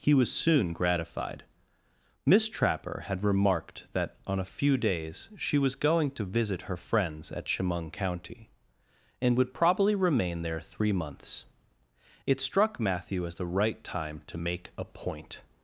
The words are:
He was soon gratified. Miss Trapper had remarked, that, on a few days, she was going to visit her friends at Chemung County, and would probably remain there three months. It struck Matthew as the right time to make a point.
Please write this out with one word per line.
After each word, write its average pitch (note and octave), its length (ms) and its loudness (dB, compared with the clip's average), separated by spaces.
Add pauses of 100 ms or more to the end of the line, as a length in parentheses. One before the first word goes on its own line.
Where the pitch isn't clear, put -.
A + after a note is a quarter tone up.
He D3+ 120 6
was C3 160 4
soon A#2 420 2
gratified. E2 680 -2 (800)
Miss E3 240 4
Trapper E2+ 560 -2
had F#2+ 180 -2
remarked, G2 720 0
that, F2 320 -4
on G2 140 -2
a F#2+ 40 -2
few C#3 320 0
days, F2 640 -2
she - 220 0
was C3+ 160 0
going D#3 360 2
to G#2+ 140 -4
visit G2+ 380 -2
her F#2 120 -4
friends E2 560 -2
at - 140 -6
Chemung F2 460 -2
County, F#2 580 -6 (720)
and B2 160 2
would B2+ 160 0
probably F#3+ 400 4
remain A#2+ 480 2
there E2 180 -2
three G#2+ 320 0
months. D#2 540 -4 (800)
It C3+ 160 2
struck G#3+ 380 0
Matthew F#2 480 0
as E2+ 80 -6
the F#2 100 -4
right F2+ 380 0
time D#2 420 -6
to - 140 -8
make F2 400 -4
a F#2+ 80 -6
point. - 560 -10 (220)